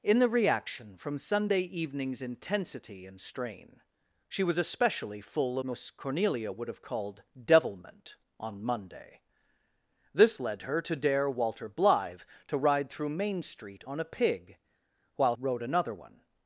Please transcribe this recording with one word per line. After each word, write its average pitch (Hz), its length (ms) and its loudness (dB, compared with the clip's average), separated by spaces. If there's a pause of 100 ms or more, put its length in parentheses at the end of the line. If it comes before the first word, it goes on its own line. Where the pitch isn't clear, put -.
In 208 140 4
the 247 120 6
reaction 123 680 0
from 147 220 -4
Sunday 202 420 2
evening's 139 600 -4
intensity 123 800 -6
and 95 160 -12
strain - 600 -6 (460)
she - 160 -2
was 170 140 2
especially 117 640 0
full 127 420 -2
Miss 127 260 -4
Cornelia 135 640 -2
would 107 160 -6
have 117 140 -10
called 104 420 -6 (180)
"devilment" 113 760 2 (240)
on 107 200 -8
Monday. 101 600 -6 (920)
This 214 280 8
led 107 220 -4
her 151 180 -2
to 156 160 -2
dare 139 320 2
Walter 117 400 -2
Blythe 107 540 2 (240)
to 151 100 -2
ride 143 320 2
through 151 200 -4
Main 185 320 -2
Street - 440 -6
on 139 160 -6
a 160 40 -2
pig, 101 520 -2 (600)
while 123 180 4
rode 123 280 -2
another 143 300 0
one. 55 280 -16 (240)